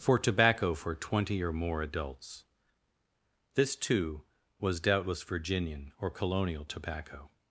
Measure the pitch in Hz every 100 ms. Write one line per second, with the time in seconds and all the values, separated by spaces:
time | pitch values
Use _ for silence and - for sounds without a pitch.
0 | - 123 - 98 113 110 92 78 - 78
1 | - 107 101 101 87 80 85 80 78 82
2 | 71 65 - - _ _ _ _ _ _
3 | _ _ _ _ _ - 135 - - 113
4 | 82 73 - _ _ _ 101 85 101 98
5 | 92 85 - 87 80 95 82 76 71 _
6 | 95 - 92 92 92 78 73 - 80 78
7 | - 71 71 _ _